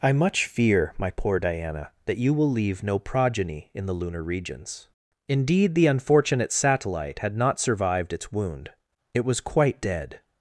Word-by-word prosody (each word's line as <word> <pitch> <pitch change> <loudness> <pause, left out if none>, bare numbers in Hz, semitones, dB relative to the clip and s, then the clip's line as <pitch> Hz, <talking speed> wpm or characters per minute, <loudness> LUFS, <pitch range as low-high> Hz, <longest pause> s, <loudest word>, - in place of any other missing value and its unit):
I 135 0 +5
much 170 +8 +3
fear, 115 -4 +2
my 95 -2 -3
poor 100 0 -1
Diana, 80 -4 -4 0.2
that - - -2
you 130 +4 +2
will 150 -1 +3
leave 105 -6 -1
no 100 -1 0
progeny 100 -11 -2
in 100 - -7
the 95 - -4
lunar 85 -2 -6
regions!" 90 +1 -8 0.4
Indeed 165 +7 +3
the 170 -2 +7
unfortunate 145 -2 +3
Satellite 95 - +1
had 105 0 -4
not 125 +4 +1
survived 90 -8 0
its 85 - -8
wound. 95 -10 -5 0.5
It 120 0 +1
was 130 -1 0
quite 145 -5 +1
dead. 95 -6 -5
105 Hz, 165 wpm, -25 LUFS, 90-135 Hz, 0.5 s, the